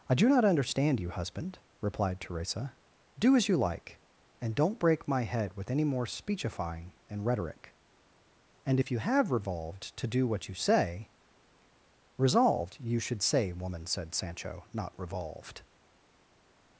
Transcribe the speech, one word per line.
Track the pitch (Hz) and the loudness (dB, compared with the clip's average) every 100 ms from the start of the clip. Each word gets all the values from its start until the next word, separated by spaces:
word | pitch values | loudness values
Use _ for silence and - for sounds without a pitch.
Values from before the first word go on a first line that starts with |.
| - | 2
"I | |
do | 131 233 | 4 6
not | 277 | 6
understand | 214 160 127 - 147 123 | 6 4 2 2 2 2
you, | 87 | 0
husband," | 90 87 - 185 - _ _ | -4 -4 -4 -8 -10 _ _
replied | 104 - 95 95 | -4 0 -2 -2
Teresa; | - 85 85 - 139 - _ _ _ - | -6 -6 -4 -4 -6 -10 _ _ _ 2
"do | 240 | 6
as | 269 202 | 6 6
you | |
like, | 170 95 82 - - _ _ _ _ | 4 2 0 -10 -20 _ _ _ _
and | 117 | -4
don't | 113 165 220 | 2 0 2
break | 170 160 - | 2 2 0
my | 135 | -2
head | 113 117 101 | 0 -2 -2
with | 101 - | -4 -2
any | 135 | 0
more | 151 131 120 | 0 0 -4
speechifying | - - 202 113 - 85 82 87 - _ | -6 -6 -4 -4 -4 -6 -6 -10 -18 _
and | 104 | -4
rhetoric; | 107 117 82 - - _ _ _ _ _ _ _ _ _ | 0 0 -2 -8 -20 _ _ _ _ _ _ _ _ _
and | - 131 | 0 0
if | 131 | 2
you | 120 | -2
have | 143 277 214 | 0 0 2
revolved | 120 101 85 80 92 - - | 0 0 -4 -6 -10 -14 -8
to | 120 | -2
do | 127 | 0
what | 127 104 - | 0 -2 -4
you | |
say" | 92 - 214 92 87 110 _ _ _ _ _ _ _ _ _ _ - | -4 2 2 2 -4 -12 _ _ _ _ _ _ _ _ _ _ 0
"Resolved, | 131 190 247 101 85 - | 4 6 4 2 -4 -8
you | 120 117 | -2 -2
should | - 110 | -2 -2
say, | - 143 98 | 0 2 0
woman," | 87 92 87 82 | -2 -6 -6 -6
said | - 85 | -6 -4
Sancho, | - 90 85 87 85 - | -6 -6 -6 -8 -10 -8
"not | 107 92 - | -6 -6 -8
revolved." | 90 92 80 - - - - _ _ _ _ _ _ _ _ _ _ | -8 -6 -8 -10 -14 -18 -20 _ _ _ _ _ _ _ _ _ _